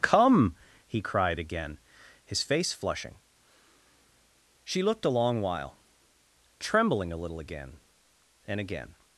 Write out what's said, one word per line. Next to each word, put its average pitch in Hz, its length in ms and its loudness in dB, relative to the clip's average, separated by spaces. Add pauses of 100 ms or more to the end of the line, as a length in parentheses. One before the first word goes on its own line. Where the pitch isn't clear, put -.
"Come!" 196 540 6 (320)
he 110 140 -2
cried 90 380 0
again, 78 400 -8 (460)
his - 180 -4
face 165 300 -2
flushing. - 440 -6 (1500)
She 185 200 -4
looked 220 220 -2
a 160 40 4
long 120 320 2
while, 82 360 -4 (800)
trembling 127 540 0
a 82 40 -8
little 82 220 -8
again 76 400 -12 (680)
and 104 120 -4
again. 90 360 -10 (240)